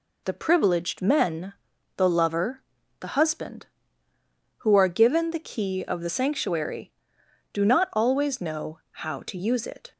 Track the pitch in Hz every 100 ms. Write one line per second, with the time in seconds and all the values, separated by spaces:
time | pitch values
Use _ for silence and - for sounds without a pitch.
0 | _ _ - - - 339 208 175 175 -
1 | 185 302 185 160 185 - _ _ _ -
2 | 185 170 165 165 202 269 _ _ _ _
3 | 180 - 311 - - - - _ _ _
4 | _ _ _ _ _ _ 220 202 185 175
5 | 233 320 330 320 - - 196 185 - 175
6 | 170 - 269 285 202 165 151 117 - _
7 | _ _ _ _ _ 202 202 285 370 -
8 | 240 262 294 - 170 156 156 - _ -
9 | 156 139 - 180 196 247 - - -